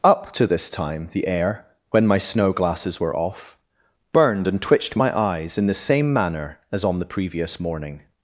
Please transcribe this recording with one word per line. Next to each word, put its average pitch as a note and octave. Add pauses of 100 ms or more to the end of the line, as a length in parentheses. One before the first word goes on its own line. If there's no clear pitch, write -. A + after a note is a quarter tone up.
Up -
to A#2+
this -
time D#2+
the -
air, F2+ (280)
when A2
my G2
snow G2
glasses F2
were D#2+
off, E2+ (520)
burned A2
and F#2+
twitched -
my C3
eyes F2+
in G#2
the G2
same D3
manner E2 (140)
as G2+
on F2+
the F2
previous E2+
morning. D2+ (240)